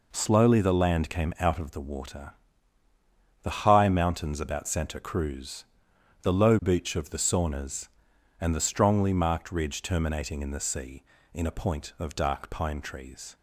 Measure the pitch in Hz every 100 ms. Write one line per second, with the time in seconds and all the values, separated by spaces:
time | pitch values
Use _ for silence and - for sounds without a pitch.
0 | _ - - 107 120 117 95 90 90 85
1 | 78 - 78 - 90 80 76 78 69 69
2 | 67 73 71 _ _ _ _ _ _ _
3 | _ _ _ _ - - 107 104 101 90
4 | 87 85 78 73 76 73 - 82 76 -
5 | - 92 78 67 67 - - _ _ _
6 | _ _ 98 92 110 113 87 87 - 92
7 | 76 - - 92 85 69 67 - - _
8 | _ _ _ _ 85 80 - - 104 104
9 | 98 92 82 82 - 85 76 - - 87
10 | 80 76 71 76 71 71 - 76 65 65
11 | _ _ _ 78 82 - 104 73 - -
12 | 80 - 73 71 - - 80 73 - 67
13 | 65 65 - _